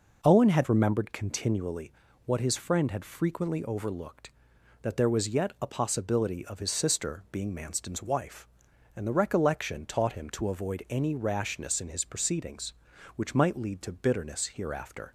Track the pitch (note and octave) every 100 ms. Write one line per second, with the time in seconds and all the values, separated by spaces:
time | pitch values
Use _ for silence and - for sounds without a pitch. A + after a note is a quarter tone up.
0 | _ _ D3+ G3+ A#3+ D#3 B2+ A2 G#2+ G#2+
1 | G#2+ - G2+ - A#2+ G#2 F2+ E2+ D#2+ _
2 | _ _ - B2 B2 - - F3 C#3 G2
3 | - - E3+ - E3+ D#3+ - G#2+ G#2+ F2+
4 | D#2+ - - _ _ _ _ _ A2+ -
5 | A#2+ A#2 G#2 B2+ G3 - A#2 - A#2 -
6 | G2 A#2 G#2+ F2 - G2+ G2+ - D#3 -
7 | D#2+ F#2 - G2 G2+ F2+ E2+ F2 - F2+
8 | G#2 C3+ - - - _ _ _ _ -
9 | G#2+ C#3 G3+ F3+ D3+ D#3 - D2 D#2 -
10 | A#2 - D2+ - G#2+ F#2 F#2+ F#2 - B2
11 | D3+ D3 G#2+ G2+ G2+ - - - E2+ D#2+
12 | - - - E3+ C#2 C#2+ - - - -
13 | - - A2 B2+ E3 D3+ A2 F#2+ - F2+
14 | B2+ A2+ D2+ - - - F2 C#2 B1+ -
15 | A1